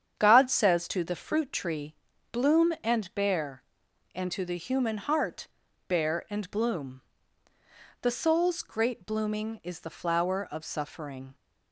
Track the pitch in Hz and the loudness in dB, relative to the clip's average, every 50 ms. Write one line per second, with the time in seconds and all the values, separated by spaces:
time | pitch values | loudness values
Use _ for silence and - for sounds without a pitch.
0 | _ _ _ _ 220 208 220 254 269 254 - - 226 190 175 175 - - - 185 | _ _ _ _ 6 8 8 8 8 6 0 2 4 4 4 4 0 -4 -4 -4
1 | 170 170 175 - - - - 320 294 - - - - 175 160 151 147 143 - _ | -2 -2 -6 -8 -4 -2 -2 -2 -2 -2 -6 -6 -4 -4 -4 -4 -6 -10 -12 _
2 | _ _ _ _ _ _ - 240 254 285 311 330 330 339 330 - - 220 240 226 | _ _ _ _ _ _ -4 0 2 4 6 6 6 4 2 0 0 0 0 0
3 | 190 - _ 202 202 202 190 165 151 143 131 - _ _ _ _ _ _ _ _ | 0 -4 _ -2 0 2 2 0 -2 -4 -8 -14 _ _ _ _ _ _ _ _
4 | _ _ _ 180 185 180 - - 185 170 175 170 - - 254 269 254 226 214 208 | _ _ _ -6 -6 -4 -4 -4 -4 -4 -6 -6 -4 -2 0 0 0 0 -2 -4
5 | - - - - 233 180 - - - _ _ _ _ _ _ _ _ _ 180 170 | -2 0 0 0 0 -2 -6 -12 -18 _ _ _ _ _ _ _ _ _ 0 2
6 | 156 156 160 170 - _ 208 208 196 - - 202 226 240 214 160 139 131 127 127 | 2 0 -2 -2 -4 _ -6 -6 -6 -4 -2 -2 0 0 -2 -4 -6 -8 -12 -14
7 | _ _ _ _ _ _ _ _ _ _ _ _ _ _ - - - - - _ | _ _ _ _ _ _ _ _ _ _ _ _ _ _ -20 -20 -20 -20 -20 _
8 | - 247 233 - - 320 320 330 349 359 339 - - - - - 226 254 247 - | -4 -2 -2 0 0 2 2 4 4 2 0 -2 -8 -8 -2 0 0 0 -2 -6
9 | - - 214 214 214 214 214 214 214 220 226 - - 175 175 - - 165 - - | -6 -4 -2 -2 0 0 -2 -2 -4 -6 -8 -8 -8 -10 -10 -8 -10 -12 -12 -4
10 | - 170 170 170 175 180 185 190 202 - - 160 - - - 160 147 - - - | -2 0 2 2 2 2 0 -2 -4 -6 -8 -8 -8 -6 -6 -6 -6 -6 -8 -10
11 | 156 143 135 131 135 135 131 _ _ _ _ _ _ _ | -8 -8 -8 -10 -12 -12 -16 _ _ _ _ _ _ _